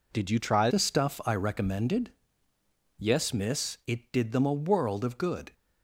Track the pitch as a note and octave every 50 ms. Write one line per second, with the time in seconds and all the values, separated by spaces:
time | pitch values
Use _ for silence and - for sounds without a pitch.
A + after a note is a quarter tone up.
0 | _ _ - A2 G2 F2+ G#2+ A#2 - - A2 G#2 A2 A#2+ - G3 - - - D3+
1 | C#3 C#3+ - - - - A2 F#2+ F#2 G#2 G#2 - G2+ F#2+ F#2+ G2 A2+ B2+ F#3 B3
2 | A#3+ - _ _ _ _ _ _ _ _ _ _ _ _ _ _ _ _ _ -
3 | G2+ G#2 A#2+ E3 - - - G#2 G2 A2 C#3+ - - - - _ _ - A#2+ A#2
4 | - _ - B2 A#2+ A2 A2+ B2+ C3+ C#3 D3 C#3+ D3+ F3 G#3 F#3 C3+ G#2+ G2 G2+
5 | A2+ B2 A#2+ - F3+ F3+ C#3 E2 - - _ _ _ _ _ _